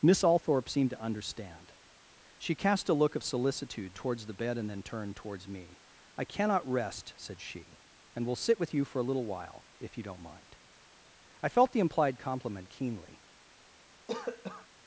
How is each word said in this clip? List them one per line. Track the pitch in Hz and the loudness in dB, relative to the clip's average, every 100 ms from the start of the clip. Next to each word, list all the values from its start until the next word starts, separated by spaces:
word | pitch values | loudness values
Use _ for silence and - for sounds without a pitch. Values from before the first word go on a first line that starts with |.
Miss | 151 190 | 8 8
Althorpe | 175 170 - 135 - | 6 6 4 0 2
seemed | 143 131 | 0 0
to | 123 | 0
understand. | 113 107 - - 98 82 87 - - - - - - - | -4 -4 -6 -10 -12 -14 -20 -20 -20 -20 -20 -20 -20 -10
She | - | -4
cast | 156 196 196 - | 0 2 2 4
a | |
look | 147 151 | 4 4
of | 139 | 2
solicitude | - 123 131 135 139 - 95 | -2 2 2 0 -8 -6 -8
towards | - 127 120 | -4 -4 -4
the | 107 | -6
bed | 101 117 120 | -4 -2 -2
and | 107 | -4
then | 101 | -6
turned | - 113 101 | -8 -6 -6
towards | 98 107 98 95 | -8 -10 -10 -10
me. | 95 85 87 - - - - | -12 -12 -20 -20 -20 -14 -8
"I | |
cannot | 139 - 208 196 131 | -6 0 2 2 2
rest," | 127 107 - - - | 0 0 -8 -14 -16
said | - 92 | -14 -12
she, | - 87 80 - - - - | -10 -12 -14 -20 -20 -20 -12
"and | - | -4
will | 120 123 | -4 -2
sit | - 226 | 2 2
with | 170 | 2
you | 147 | 0
for | 139 135 | 0 -2
a | |
little | 123 135 | 0 0
while, | 113 90 87 - - - | -2 -6 -8 -16 -20 -14
if | 107 - | -10 -8
you | |
don't | 101 90 | -10 -10
mind." | 85 78 - - - - - - - - - - | -14 -16 -20 -20 -20 -20 -20 -20 -20 -20 -20 -4
I | 147 | 2
felt | 240 254 | 6 6
the | 233 | 6
implied | 175 - 143 127 | 2 4 2 2
compliment | - 131 120 98 92 | -4 -4 -4 -8 -10
keenly. | - 127 107 82 - - - - - - - - - - 233 - 226 202 - - - | -6 -4 -4 -10 -20 -20 -20 -20 -20 -20 -20 -20 -20 -8 -6 -6 -8 -12 -12 -18 -20